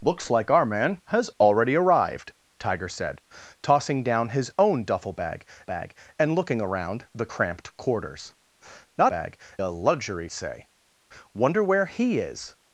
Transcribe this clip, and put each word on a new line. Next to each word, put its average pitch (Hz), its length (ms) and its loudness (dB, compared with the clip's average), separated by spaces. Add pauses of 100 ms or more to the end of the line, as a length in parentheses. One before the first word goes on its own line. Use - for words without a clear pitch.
"Looks 170 280 -2
like 113 180 2
our 156 160 6
man 117 400 0
has 226 240 0 (100)
already 208 360 6
arrived," 151 580 2 (240)
Tiger 92 320 -4
said, - 320 -8 (400)
tossing 143 420 2
down 117 260 0
his 127 280 -2
own 190 260 4
duffel 98 300 -4
bag 85 340 -8 (160)
bag 87 320 -8 (220)
and 156 160 2
looking 165 240 -2
around 95 540 -4
the 113 140 -6
cramped - 520 -4
quarters. 92 580 -6 (640)
"Not 220 160 4
bag 85 340 -2 (180)
a 95 100 -2
luxury 90 640 -2
say. - 380 -10 (680)
Wonder 196 300 2
where 190 220 2
he 226 320 0
is?" - 380 -8 (160)